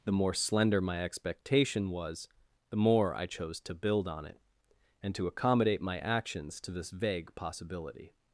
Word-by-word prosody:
The 105 Hz, -, -2 dB
more 95 Hz, -1 st, +3 dB
slender 105 Hz, +2 st, +4 dB
my 90 Hz, -1 st, -2 dB
expectation 110 Hz, +2 st, +1 dB
was, 85 Hz, -2 st, -6 dB, 0.4 s
the -, -, -4 dB
more 110 Hz, -3 st, +6 dB
I 90 Hz, -, -4 dB
chose 80 Hz, -2 st, -7 dB
to 90 Hz, -, -9 dB
build 105 Hz, +2 st, +1 dB
on 80 Hz, -2 st, -7 dB
it, -, -, -15 dB, 0.6 s
and 100 Hz, -1 st, -3 dB
to 90 Hz, -4 st, -1 dB
accommodate 115 Hz, 0 st, +3 dB
my 90 Hz, -1 st, -3 dB
actions 105 Hz, -9 st, -3 dB
to 95 Hz, -, -8 dB
this 90 Hz, -1 st, -7 dB
vague 95 Hz, -3 st, -3 dB
possibility. 85 Hz, -1 st, -9 dB
95 Hz, 165 wpm, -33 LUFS, 85-105 Hz, 0.6 s, more